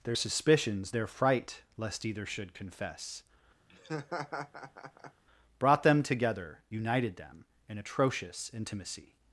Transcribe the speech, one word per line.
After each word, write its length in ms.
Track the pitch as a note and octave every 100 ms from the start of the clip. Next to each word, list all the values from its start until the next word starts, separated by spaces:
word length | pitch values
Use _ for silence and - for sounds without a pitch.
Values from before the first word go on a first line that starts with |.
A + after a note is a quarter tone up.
Their 140 | -
suspicions, 760 | A#2 G#2 - - D3+ A#2 G2+ F#2
their 180 | A#2 G#2+
fright 540 | - C3 B2+ - - _ -
lest 280 | A2 - A2
either 200 | G#2 G2+
should 280 | - F#2+
confess, 720 | - F#2+ - F#2+ D#2+ - - _ _ _ _ _ - - D#3 C#3 E3+ D3 D3 D3 - B2+ - - - - _ _ _ _ _
brought 240 | C3 D3
them 200 | D#3 D3
together, 600 | C3+ B2 A#2 F#2+ E2 D2 _
united 480 | A2 A2+ B2 A#2 F2+
them 280 | D2 D#2 - _ -
in 100 | G#2
atrocious 720 | G2+ - C3+ - F2 - -
intimacy. 640 | A2+ A2 G#2 F2 - D2 _ _